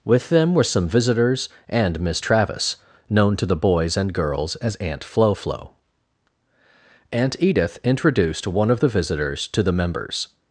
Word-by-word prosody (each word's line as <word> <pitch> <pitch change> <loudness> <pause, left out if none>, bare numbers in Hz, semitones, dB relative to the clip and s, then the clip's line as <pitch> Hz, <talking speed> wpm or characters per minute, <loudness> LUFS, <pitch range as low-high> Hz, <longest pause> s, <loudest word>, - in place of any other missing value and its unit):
With 125 +2 +2
them 165 +1 +4
were 160 - +5
some 90 -4 0
visitors 120 +5 +2 0.2
and 95 -8 0
Miss 85 0 -2
Travis, 110 -2 +1 0.3
known 105 -1 +3
to - - -2
the 95 -2 +1
boys 85 -1 +1
and 95 -1 -1
girls 75 -3 -2
as 115 -4 -4
Aunt - - -6
Flo 110 -3 +2
flo. - - -8 1.4
Aunt 130 +2 -1
Edith 185 +2 +1
introduced 130 - +1
one 105 +4 +1
of 125 - +2
the 150 - +3
visitors 75 - -2
to 110 - 0
the 95 -2 +1
members 85 -1 -3
105 Hz, 160 wpm, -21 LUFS, 85-125 Hz, 1.4 s, were